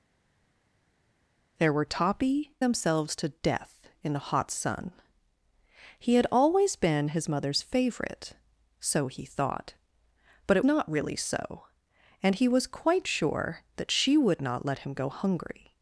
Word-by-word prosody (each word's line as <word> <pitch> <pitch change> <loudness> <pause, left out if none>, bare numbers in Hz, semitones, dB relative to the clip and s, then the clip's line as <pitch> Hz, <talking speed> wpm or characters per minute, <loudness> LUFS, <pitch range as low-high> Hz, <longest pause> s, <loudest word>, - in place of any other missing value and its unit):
There 160 -3 +4
were 150 +1 +1
Toppy 265 - 0
themselves 165 -11 +1
to 165 - -3
death - - -4 0.2
in 155 - -2
the 145 - -6
hot - - +1
sun. - - -4 1.1
He 240 -1 +2
had 245 - +6
always 345 - +5
been 150 -4 +1
his 165 0 -3
mother's 140 -2 0
favourite 255 0 -3 0.5
(so - - +1
he - - -11
thought, - - -4 0.7
but 195 -1 +5
it 260 - +3
not 290 - +3
really 150 -1 -2
so), - - -5 0.5
and 190 +1 +3
he 250 +6 +3
was 250 +1 +3
quite 340 +7 0
sure - - -1 0.2
that - - -6
she 275 +3 +5
would 195 - +3
not 125 -1 -4
let 140 -2 -2
him 140 - -9
go 135 -2 -3
hungry. 180 +3 -5
190 Hz, 145 wpm, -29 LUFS, -, 1.1 s, had